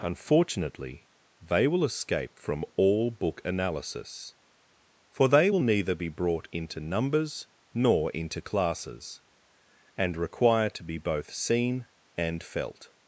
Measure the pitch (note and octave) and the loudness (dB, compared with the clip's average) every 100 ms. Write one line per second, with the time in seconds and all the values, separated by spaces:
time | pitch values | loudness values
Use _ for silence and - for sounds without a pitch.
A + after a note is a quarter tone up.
0 | F2 E2+ - D3+ F3 - D2+ - C2+ C#2 | -4 -6 2 2 4 -2 -4 -6 -12 -12
1 | _ _ _ _ E2 F2 C3+ F3+ D3 - | _ _ _ _ 0 2 4 2 -2 -4
2 | - E2 B1+ - - D2+ D#2 - G2 G#2 | -4 -4 -4 -8 -6 -4 -4 2 4 4
3 | A#2+ A2+ F2 - F2 F#2 F#2 D2+ - - | 0 0 -2 -2 -4 -2 -2 -4 -6 -12
4 | - - - _ _ _ _ _ _ _ | -12 -16 -16 _ _ _ _ _ _ _
5 | _ - C3 C#3+ F#3 G3 B2 G#2 F#2 E2+ | _ 2 6 6 6 4 4 2 2 -2
6 | E2+ D#2+ F2 E2 - F2 D#2+ E2 D#2 F#2+ | -4 -2 0 0 -4 -8 -6 -8 -2 -2
7 | C3+ D3+ D#3 - - _ _ A#2 B2 F2 | 0 0 -2 -8 -16 _ _ 0 4 4
8 | D#2 D2+ E2 F2 - G2+ F2 D#2+ - A#1 | 2 -4 -6 -8 -4 0 0 -2 -10 -14
9 | - - _ _ _ _ _ _ _ - | -16 -18 _ _ _ _ _ _ _ -4
10 | F#2 E2 E2+ - A#2+ A2+ G#2+ - E2 E2 | -2 0 -4 2 4 4 0 -4 -8 -6
11 | E2+ D#2 - - - A#2 B2 B2+ A#2+ _ | -2 -4 -4 -10 0 0 0 -4 -8 _
12 | _ - E2 E2 - - A#1+ - - _ | _ -4 -4 -4 -6 -6 -6 -10 -20 _